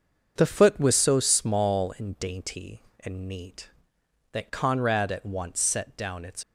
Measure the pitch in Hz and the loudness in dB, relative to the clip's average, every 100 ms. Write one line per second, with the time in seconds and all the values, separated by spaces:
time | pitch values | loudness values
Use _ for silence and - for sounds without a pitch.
0 | _ _ _ - 160 - 202 - 139 - | _ _ _ 0 2 6 6 6 2 4
1 | - 135 - - 113 104 104 98 95 - | 4 2 2 0 2 2 2 2 -2 -4
2 | 104 92 92 92 - - 95 107 _ _ | -10 -6 -8 -8 -10 -12 -14 -18 _ _
3 | - 95 92 95 90 - - _ _ _ | -10 -8 -8 -10 -12 -18 -20 _ _ _
4 | _ _ _ 117 - - 131 131 120 107 | _ _ _ -12 -10 -2 0 2 2 2
5 | 101 98 104 95 87 - - 110 - - | 0 -4 -6 -6 -6 -2 -2 -2 -6 -8
6 | 101 90 87 - - | -8 -8 -12 -14 -16